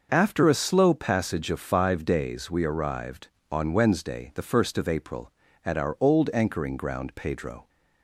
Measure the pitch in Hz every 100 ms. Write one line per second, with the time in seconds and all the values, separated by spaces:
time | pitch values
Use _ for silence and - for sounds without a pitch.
0 | _ 151 208 - 165 135 - 185 185 151
1 | - 95 90 87 80 80 - 95 92 90
2 | 78 85 65 60 - 85 80 78 73 65
3 | 62 67 - _ _ 78 78 87 113 92
4 | - 62 64 - - 120 101 - 82 78
5 | - 64 60 _ _ _ - 78 73 -
6 | 135 156 143 117 107 - 69 67 71 64
7 | 65 - 78 67 64 60 _ _ _ _